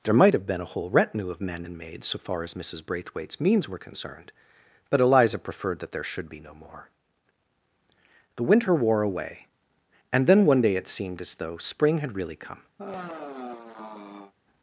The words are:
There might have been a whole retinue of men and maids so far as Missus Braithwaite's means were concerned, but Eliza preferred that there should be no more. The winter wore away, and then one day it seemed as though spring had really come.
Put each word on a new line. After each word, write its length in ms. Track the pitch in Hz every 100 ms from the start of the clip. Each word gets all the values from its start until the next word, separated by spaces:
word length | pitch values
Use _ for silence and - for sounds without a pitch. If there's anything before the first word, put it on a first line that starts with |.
There 100 | 110
might 180 | 110 196
have 140 | 127 95
been 140 | 90
a 100 | 90
whole 180 | 101 87
retinue 400 | 127 214 151 92
of 120 | 85
men 220 | 95 85
and 160 | 87 85
maids 300 | 82 85 -
so 100 | 101
far 240 | - 90
as 140 | 85 90
Missus 240 | 82 80
Braithwaite's 600 | - 87 - 85 80 -
means 280 | 165 220 139
were 100 | 92
concerned, 540 | - - - 80 - _ _ _ _ _ _
but 140 | 139
Eliza 360 | 127 131 117 101
preferred 420 | - - 98 85
that 120 | 85
there 120 | 78
should 260 | 73 - 82
be 100 | 73
no 140 | 76
more. 340 | 78 78 - - _ _ _ _ _ _ _ _ _ _ _ _ _ _ -
The 80 |
winter 300 | 120 220 220
wore 280 | 165 110 110
away, 460 | 104 87 76 - _ _ _ _ _ _ _
and 160 | 127 135
then 180 | 196 185
one 160 | 131
day 160 | 113 92
it 120 | -
seemed 340 | - 95 90
as 140 | 87 -
though 200 | 82 85
spring 440 | - - 151 160
had 160 | 143 95
really 200 | 82 80
come. 260 | - - _ _ 202 185 175 160 143 135 123 120 117 113 107 107 101 101 98 _ _ _